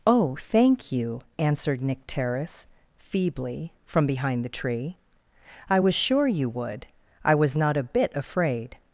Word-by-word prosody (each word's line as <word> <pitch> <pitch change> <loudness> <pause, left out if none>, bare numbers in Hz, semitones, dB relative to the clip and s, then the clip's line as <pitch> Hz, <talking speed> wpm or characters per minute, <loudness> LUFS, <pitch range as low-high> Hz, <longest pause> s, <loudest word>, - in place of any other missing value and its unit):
"Oh, 220 - +5
thank 250 - +3
you!" 120 -1 -3 0.2
answered 150 -3 0
Nycteris, 130 +2 -4 0.3
feebly, 160 -5 -4
from 160 -4 +2
behind 130 -3 -1
the 125 - -6
tree. 130 +7 -5 0.7
"I 190 0 +5
was 190 0 +4
sure 275 +7 +4
you 145 - 0
would. 120 +1 -7 0.4
I 155 - +6
was 150 -2 +2
not 150 -1 +2
a 140 - 0
bit 245 - 0
afraid." 130 -4 -2
145 Hz, 140 wpm, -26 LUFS, 130-180 Hz, 0.7 s, I